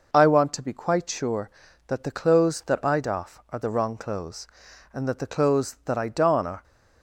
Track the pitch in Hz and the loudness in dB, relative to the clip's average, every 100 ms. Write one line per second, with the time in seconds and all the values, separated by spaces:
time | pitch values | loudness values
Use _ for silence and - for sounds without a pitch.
0 | _ 147 156 151 143 - 131 - - 175 | _ 6 6 6 2 -4 -10 -6 -2 -2
1 | 175 - 123 113 101 _ - _ - 131 | -2 -6 -4 -4 -6 _ -20 _ -8 -6
2 | 147 - 165 165 165 156 - 135 143 151 | -6 -4 4 4 4 -2 -4 -2 0 -2
3 | 131 95 87 - _ 123 113 113 110 113 | -2 -6 -8 -20 _ -8 -4 -2 -4 -6
4 | - 101 85 - - _ - - _ 135 | -8 -8 -8 -14 -20 _ -20 -20 _ -6
5 | 131 120 - - 143 139 131 - - 117 | -6 -4 -6 0 2 2 -2 -10 -6 -4
6 | 113 107 165 143 87 95 _ _ _ _ | -4 0 2 2 -2 -10 _ _ _ _